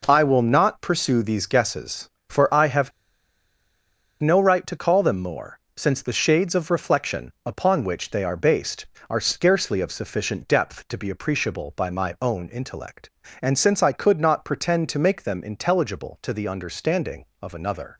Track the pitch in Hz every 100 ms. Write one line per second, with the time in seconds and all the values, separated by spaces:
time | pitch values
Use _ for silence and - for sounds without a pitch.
0 | - 147 147 131 117 143 202 - - 170
1 | - 123 107 107 - 127 113 - - -
2 | - _ _ - 139 147 151 135 135 _
3 | _ _ _ _ _ _ _ _ _ _
4 | _ _ 151 185 190 185 - 151 - 185
5 | 175 95 90 69 - - _ - 147 135
6 | - - - 156 185 180 156 170 - 143
7 | - 73 62 _ - - 185 185 95 87
8 | - 107 92 85 147 127 - - - -
9 | - 113 - - 175 190 - 98 85 -
10 | - 107 - 95 - 135 85 - - 90
11 | 98 92 - 147 110 85 73 - 92 90
12 | 92 - 127 98 87 120 127 82 60 -
13 | - _ - - 131 139 202 202 151 -
14 | 202 170 160 151 - 143 - 170 160 143
15 | 175 190 - 92 104 107 - 185 143 92
16 | - 78 - 104 101 95 87 - 156 180
17 | 110 69 - _ 95 87 92 92 -